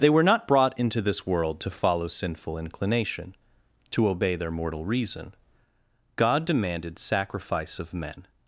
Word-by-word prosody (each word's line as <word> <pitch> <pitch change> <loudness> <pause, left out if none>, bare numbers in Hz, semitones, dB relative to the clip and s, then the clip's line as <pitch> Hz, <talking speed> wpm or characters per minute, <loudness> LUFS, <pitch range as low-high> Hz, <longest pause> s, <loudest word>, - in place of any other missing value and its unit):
They 150 - +9
were 160 +2 +7
not 225 +6 +5
brought 130 -2 +5
into 115 -1 +1
this 100 -2 -1
world 80 -4 0
to - - -4
follow 85 -1 0
sinful 80 -2 -5
inclination, 95 +2 -2 0.6
to 115 -2 +3
obey 90 -2 +1
their 85 -1 -4
mortal 80 -1 -5
reason. 115 +2 -3 0.8
God 120 +8 +3
demanded 90 - -1
sacrifice 95 -3 -2
of 85 +1 -10
men. 80 -5 -8
95 Hz, 150 wpm, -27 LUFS, 85-120 Hz, 0.8 s, They